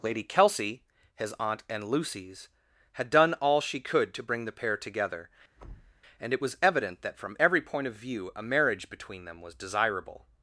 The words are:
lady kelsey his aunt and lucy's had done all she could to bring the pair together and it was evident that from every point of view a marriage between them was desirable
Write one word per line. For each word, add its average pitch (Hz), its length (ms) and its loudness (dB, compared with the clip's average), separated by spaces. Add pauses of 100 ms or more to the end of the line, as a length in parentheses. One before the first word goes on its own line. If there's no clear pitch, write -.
lady 113 200 -2
kelsey 131 600 2 (320)
his 107 240 -6
aunt 107 280 -2
and 107 160 -6
lucy's 104 680 -4 (440)
had 123 160 -4
done 160 260 8
all 143 260 4
she - 180 -6
could 123 340 0
to 123 100 -10
bring 117 220 -4
the 110 60 -6
pair 107 260 -2
together 101 520 -6 (920)
and 120 120 -4
it 131 80 0
was 131 220 -4
evident 127 400 2
that - 160 -8
from 101 200 -10
every 170 220 6
point 139 260 -6
of 113 80 -6
view 107 420 -6
a 107 60 -10
marriage 123 460 2
between 92 360 -14
them 85 160 -14
was 85 140 -14
desirable 95 760 -2 (140)